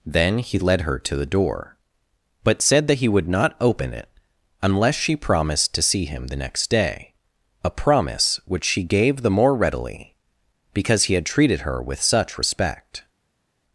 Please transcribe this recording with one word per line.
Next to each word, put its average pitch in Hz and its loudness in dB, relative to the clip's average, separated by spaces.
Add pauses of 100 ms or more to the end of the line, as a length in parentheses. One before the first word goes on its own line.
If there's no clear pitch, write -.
Then 82 2
he 110 -4
led 90 2
her 73 -2
to - -6
the 69 -2
door, 69 -2 (680)
but 110 2
said 147 4
that 143 4
he 123 2
would 98 2
not 98 0
open 71 0
it 57 -12 (560)
unless 101 2
she - -2
promised 78 0
to - -4
see 92 0
him 65 -10
the 67 -8
next - -6
day - -2 (480)
a - -2
promise - 0
which 87 -4
she - -2
gave 120 2
the 113 2
more 117 4
readily 64 -4 (580)
because 101 2
he 98 0
had 85 0
treated 123 2
her 64 -4
with 65 -6
such - 0
respect. - -4 (720)